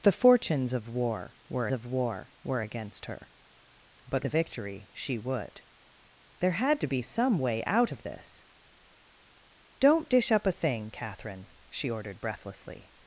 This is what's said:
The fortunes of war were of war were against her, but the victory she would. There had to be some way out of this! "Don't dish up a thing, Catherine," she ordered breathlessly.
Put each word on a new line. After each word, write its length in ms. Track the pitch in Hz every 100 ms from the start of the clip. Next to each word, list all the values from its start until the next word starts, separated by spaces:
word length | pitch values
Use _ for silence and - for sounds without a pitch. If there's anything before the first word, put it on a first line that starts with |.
The 80 | 208
fortunes 600 | - 254 247 - 147 127
of 160 | 123 110
war 460 | 120 120 104 - - -
were 200 | 127 110
of 160 | 123 120
war 440 | 127 123 98 - -
were 200 | - 127
against 460 | 110 117 107 - -
her, 220 | - - - - - - - - - -
but 180 | 135
the 60 | 127
victory 640 | 156 165 - 101 98 101
she 260 | - - 117
would. 440 | 120 127 85 - - - - - - - - -
There 200 | 185 170
had 180 | 254 302
to 60 | 147
be 120 | 131
some 380 | - - 262 180
way 260 | 127 113 -
out 240 | 208 240
of 120 | 135
this! 420 | - - - - - - - - - - - - - - - - - -
"Don't 300 | 269 320 -
dish 200 | 254 -
up 160 | 214 196
a 60 |
thing, 380 | - 156 117 107
Catherine," 560 | - 113 98 110 95 92 - -
she 200 | - 131
ordered 300 | 113 104 95
breathlessly. 720 | 113 104 101 - - - - -